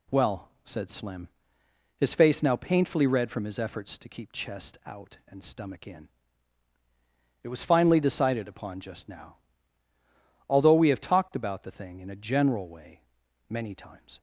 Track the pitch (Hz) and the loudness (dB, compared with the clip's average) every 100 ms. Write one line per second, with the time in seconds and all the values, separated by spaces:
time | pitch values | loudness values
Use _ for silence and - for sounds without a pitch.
0 | _ 139 117 98 - _ - 113 98 - | _ 0 0 -2 -12 _ -10 -10 -8 -10
1 | 104 92 87 _ _ _ _ _ _ _ | -10 -10 -14 _ _ _ _ _ _ _
2 | 139 - 156 143 139 123 - 180 180 160 | -2 6 6 6 0 0 2 2 2 2
3 | 139 127 120 120 104 101 110 110 98 - | 4 4 0 -4 -6 -4 -6 -6 -10 -14
4 | - - 107 - - 101 - - - 104 | -14 -14 -12 -12 -10 -8 -10 -10 -14 -14
5 | 98 - _ 98 - - 101 92 - 82 | -16 -20 _ -12 -10 -8 -10 -12 -14 -16
6 | 80 _ _ _ _ _ _ _ _ _ | -20 _ _ _ _ _ _ _ _ _
7 | _ _ _ _ 120 123 - 170 170 165 | _ _ _ _ -10 -8 2 4 6 4
8 | 143 - 135 123 104 - 101 92 95 87 | 2 2 0 0 -6 -12 -10 -10 -12 -14
9 | - 90 - - _ _ _ _ _ _ | -14 -16 -18 -20 _ _ _ _ _ _
10 | _ _ _ _ - 139 151 160 160 127 | _ _ _ _ 2 6 8 8 6 2
11 | - 185 185 131 107 95 95 - 92 92 | 2 2 2 -6 -6 -8 -10 -12 -12 -12
12 | 95 101 107 135 143 113 90 82 78 - | -12 -10 -2 2 2 0 -6 -14 -20 -20
13 | _ _ _ _ _ 117 113 98 85 76 | _ _ _ _ _ -8 -8 -12 -18 -20
14 | - - | -20 -20